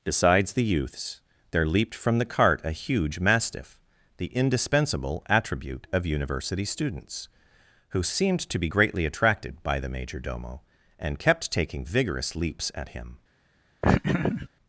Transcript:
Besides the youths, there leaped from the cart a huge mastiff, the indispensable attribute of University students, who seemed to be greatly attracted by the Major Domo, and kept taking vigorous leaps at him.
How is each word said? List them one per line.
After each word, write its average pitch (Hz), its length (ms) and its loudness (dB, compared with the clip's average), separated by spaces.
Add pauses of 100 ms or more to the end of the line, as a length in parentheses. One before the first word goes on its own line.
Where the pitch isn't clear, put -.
Besides 95 500 4
the 127 100 0
youths, 80 580 -2 (300)
there 82 160 4
leaped 101 260 2
from 117 240 0
the 117 80 2
cart 98 380 4
a 80 80 -2
huge 80 480 -2
mastiff, - 580 0 (400)
the 92 100 -6
indispensable 127 1000 0
attribute 69 640 0
of 90 140 0
University 73 580 -2
students, - 640 -8 (600)
who 95 120 0
seemed 185 380 0
to - 200 -4
be 85 100 0
greatly 90 380 2
attracted 78 600 0
by 69 160 0
the 65 80 -6
Major 65 320 -8
Domo, 62 400 -8 (400)
and 73 180 -4
kept 160 320 2
taking 76 340 -2
vigorous 85 520 -2
leaps 82 400 -4
at 71 140 -8
him. 60 280 -14 (1500)